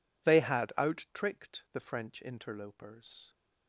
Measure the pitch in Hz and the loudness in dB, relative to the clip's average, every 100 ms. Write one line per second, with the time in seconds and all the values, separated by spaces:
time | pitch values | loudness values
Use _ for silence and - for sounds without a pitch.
0 | _ _ - 160 131 127 113 - 147 165 | _ _ 8 8 6 -2 0 0 0 0
1 | - - 202 - - - _ 127 - 123 | -10 -4 -4 -4 -16 -18 _ -12 -6 -8
2 | 110 - 123 120 - 104 104 - 104 113 | -6 -10 -12 -10 -10 -8 -10 -14 -20 -20
3 | - - - _ _ _ | -20 -20 -20 _ _ _